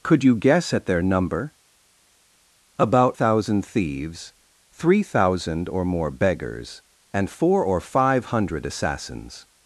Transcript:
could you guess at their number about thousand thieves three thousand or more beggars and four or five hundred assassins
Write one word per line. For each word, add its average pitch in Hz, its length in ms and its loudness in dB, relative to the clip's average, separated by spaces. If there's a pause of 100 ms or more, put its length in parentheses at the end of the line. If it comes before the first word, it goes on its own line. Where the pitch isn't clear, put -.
could 143 200 4
you 127 120 6
guess 135 380 2
at 110 140 -4
their 87 140 0
number 92 520 0 (1200)
about 127 400 2
thousand 110 540 0
thieves 80 680 -6 (380)
three 190 320 2
thousand 90 640 0
or 90 160 -4
more 85 260 -2
beggars 65 720 -4 (300)
and 98 180 -2
four 185 340 0
or 92 160 0
five 131 460 0
hundred 85 380 -2
assassins 67 840 -8 (180)